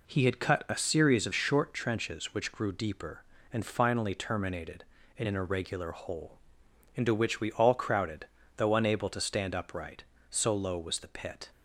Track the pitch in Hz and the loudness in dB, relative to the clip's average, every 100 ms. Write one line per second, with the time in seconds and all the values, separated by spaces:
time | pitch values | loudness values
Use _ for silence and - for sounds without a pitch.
0 | - 156 127 - - 147 - - - 156 | -2 2 4 2 2 2 2 -2 2 4
1 | 151 117 101 - - 143 - - - 110 | 6 6 4 -2 2 2 2 -4 -2 -2
2 | - 80 - 107 - - 107 92 107 95 | -4 -8 -6 -6 -6 -2 -4 -2 -4 -4
3 | 80 - - - - 117 - - 120 120 | -8 -10 -18 -20 -6 -4 -2 2 4 4
4 | 107 92 - 110 95 90 80 - - - | 0 -4 -2 -2 0 -4 -8 -14 -20 -20
5 | - - 113 98 90 95 92 95 85 - | -20 -6 -2 -2 0 -2 -2 -6 -6 -8
6 | - 82 76 - - - - _ _ - | -8 -8 -8 -18 -20 -20 -20 _ _ -2
7 | 117 107 113 - 107 - 113 123 - 107 | 0 2 0 0 -4 4 4 4 0 0
8 | 87 78 - _ - - 107 110 110 107 | 0 -6 -16 _ -20 0 4 4 4 2
9 | 98 98 95 107 95 90 - 87 73 65 | -2 -4 -4 -2 -2 -4 -6 -10 -10 -14
10 | - _ _ - 120 101 95 87 82 - | -20 _ _ -2 0 0 0 -4 -4 -8
11 | - - 87 - - _ | -8 -10 -10 -12 -18 _